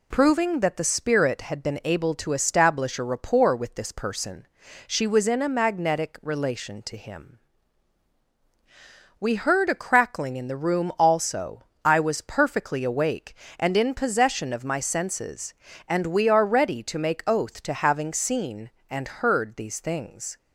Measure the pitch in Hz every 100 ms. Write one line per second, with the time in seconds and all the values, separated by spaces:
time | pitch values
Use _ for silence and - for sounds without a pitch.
0 | _ - 285 311 349 320 190 - 165 -
1 | - 226 143 120 - 147 147 143 151 170
2 | 165 151 - 139 - 170 165 147 131 -
3 | 123 123 - 247 233 123 120 - 107 -
4 | 104 - 104 87 - _ - - - -
5 | 220 214 208 247 285 254 226 190 170 151
6 | 160 - 151 147 139 120 - 104 - 107
7 | - 95 - 117 _ _ _ _ _ _
8 | _ _ _ _ _ _ _ - - -
9 | _ _ 220 214 285 370 381 - - 247
10 | 240 - 139 127 123 135 165 175 175 -
11 | 165 165 - 101 85 53 _ _ 156 160
12 | 156 151 - - 285 214 - 139 127 123
13 | 156 107 - - - - 180 190 247 262
14 | 262 208 254 - 143 123 135 135 - 165
15 | 185 - 107 71 - _ - - - 175
16 | 170 185 220 220 208 240 285 120 - 160
17 | 160 165 - 226 120 - - 143 151 147
18 | 156 - - 254 156 104 113 _ _ 135
19 | 131 - 240 170 110 117 110 - 160 165
20 | 113 - - - _